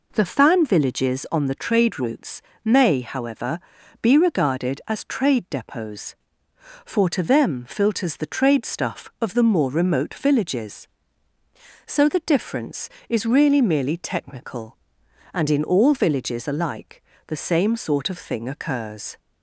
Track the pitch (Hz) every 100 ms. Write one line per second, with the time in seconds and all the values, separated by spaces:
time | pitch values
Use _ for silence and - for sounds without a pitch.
0 | _ - 190 - 294 370 311 175 135 -
1 | 131 131 - 160 139 135 - 226 233 -
2 | 120 113 - - _ _ 214 262 240 135
3 | 123 139 117 113 123 170 _ _ - _
4 | 226 285 349 - 147 127 127 135 - 214
5 | - - 277 262 180 131 - 120 110 104
6 | - - _ _ _ _ - - - -
7 | 185 - 170 285 247 127 120 - 208 190
8 | 175 - 151 - 262 285 - - 123 -
9 | - _ 214 233 233 190 131 143 180 143
10 | 147 - 277 269 180 123 110 - - _
11 | _ _ _ _ _ _ - - - -
12 | 294 349 - 294 - 123 120 - - -
13 | _ 233 226 262 294 285 226 151 131 170
14 | - 175 - 120 - 120 110 _ _ _
15 | _ _ - 185 151 147 - 180 262 285
16 | 180 139 - 120 151 151 160 113 - -
17 | _ _ _ 151 - 170 208 226 - 143
18 | 139 180 - 117 117 139 - 127 110 107
19 | - - _ _